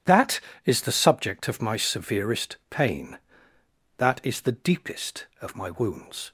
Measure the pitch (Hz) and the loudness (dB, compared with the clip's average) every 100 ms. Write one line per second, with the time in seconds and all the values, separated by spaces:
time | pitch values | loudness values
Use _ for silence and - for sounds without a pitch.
0 | - 190 262 - - - - 120 - - | 8 6 6 -4 -8 -4 0 0 0 4
1 | 175 135 104 101 - - 110 110 - 104 | 4 4 -2 -6 -8 -4 -4 -2 -2 -4
2 | 85 104 101 113 - - _ - 131 73 | -4 -2 -2 -4 -6 -12 _ -2 0 -2
3 | 64 - _ - _ _ _ _ _ - | -10 -16 _ -20 _ _ _ _ _ 0
4 | 127 131 131 - - 117 - 180 - - | 0 0 -4 -2 -4 0 0 0 -2 -10
5 | - - - _ 92 - 92 82 113 - | -12 -12 -20 _ -14 -10 -10 -2 -2 -2
6 | - - - | -14 -14 -12